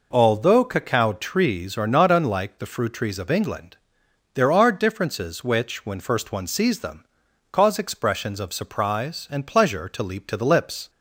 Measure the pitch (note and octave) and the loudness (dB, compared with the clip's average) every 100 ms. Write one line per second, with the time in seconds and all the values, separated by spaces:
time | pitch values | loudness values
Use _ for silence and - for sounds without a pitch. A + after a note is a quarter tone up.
0 | _ B2 A2+ G#2+ D#3 A#3 B3 D#3+ - B2+ | _ 4 4 6 4 4 4 -4 0 2
1 | A2+ G2+ - F#3 E3+ F#2 F#2 A2+ G#2+ C#3 | 2 0 -4 0 0 -2 -6 -4 0 4
2 | F#3 E3+ D3 F#2+ G2+ _ - - A#2 - | 4 4 2 -2 -4 _ -10 -4 -6 -4
3 | A2 F#2+ F#2 F3 F3+ D#2+ E2+ - _ _ | -6 -6 -2 -2 -2 -6 -12 -20 _ _
4 | _ _ _ - C3 F3+ A#3+ F#3 A3 - | _ _ _ 0 4 6 4 4 -2 0
5 | F3+ - E2+ E2+ B2 A2+ - - - F#2+ | -6 -4 -8 -6 0 0 0 -8 -8 -8
6 | - A#2 - G2+ F#2 - A#3 A3+ D#2+ - | -2 -2 -2 -6 -6 -2 0 -2 -8 -12
7 | _ _ _ _ _ - G#3 G3+ F#3+ - | _ _ _ _ _ 2 2 2 -8 -2
8 | A2 G2 G#2+ G2 G#2 - - - G2+ G#2+ | -2 -2 -6 -8 -8 -8 -8 -2 -2 -2
9 | C3+ E3+ - C#3+ C#3+ A3 F#3+ F#2+ E2+ - | -4 -10 -8 -8 0 2 2 0 -8 -6
10 | G2 G2 - G2+ B2 E3 - - - _ | -6 -6 -8 -4 2 2 0 -14 -14 _